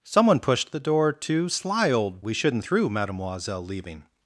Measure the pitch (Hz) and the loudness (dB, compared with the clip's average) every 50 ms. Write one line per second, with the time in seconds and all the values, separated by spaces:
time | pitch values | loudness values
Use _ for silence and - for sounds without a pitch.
0 | _ - - 202 233 226 185 123 - - 127 - - - - 151 135 156 156 156 | _ 2 4 6 6 6 4 4 4 2 0 0 0 -6 -6 -6 -2 0 2 2
1 | 156 151 147 _ - - 156 160 175 175 - - - 185 202 226 220 165 127 113 | 2 2 0 _ -4 -2 0 0 0 -2 -4 -6 -4 -2 0 2 2 4 4 2
2 | 107 98 92 92 95 110 113 - - 156 123 113 101 - 175 220 220 131 104 107 | 2 0 -4 -8 -6 -6 -4 0 0 0 0 0 -2 0 0 0 2 0 0 -2
3 | 101 98 95 92 95 92 92 92 - - 98 92 87 90 98 95 87 90 80 78 | -2 -4 -4 -6 -6 -6 -6 -6 -6 -6 -6 -6 -6 -8 -8 -8 -8 -12 -14 -16
4 | 76 _ _ _ _ | -18 _ _ _ _